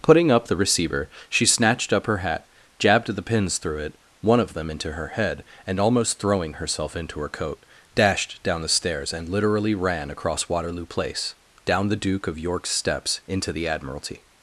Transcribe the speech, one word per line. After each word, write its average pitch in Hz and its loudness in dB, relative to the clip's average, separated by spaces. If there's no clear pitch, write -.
Putting 160 8
up 117 4
the 92 0
receiver, 80 0
she - 2
snatched 117 2
up 101 2
her 107 0
hat, 87 -4
jabbed 110 4
the 98 -6
pins 101 0
through 78 -4
it, 76 -8
one 113 6
of 92 0
them 80 -6
into 78 -6
her 76 -6
head, 85 -4
and 95 -2
almost 113 2
throwing 92 0
herself 78 -6
into 80 -8
her 76 -4
coat, - -8
dashed - 2
down 85 0
the 78 -4
stairs 76 -2
and 82 -8
literally 104 2
ran 87 -2
across 80 -4
Waterloo 85 -4
Place, - -6
down 95 2
the 107 0
Duke 98 -2
of 80 -6
York's 87 -4
steps - -2
into 95 -4
the 80 -4
Admiralty. 71 -6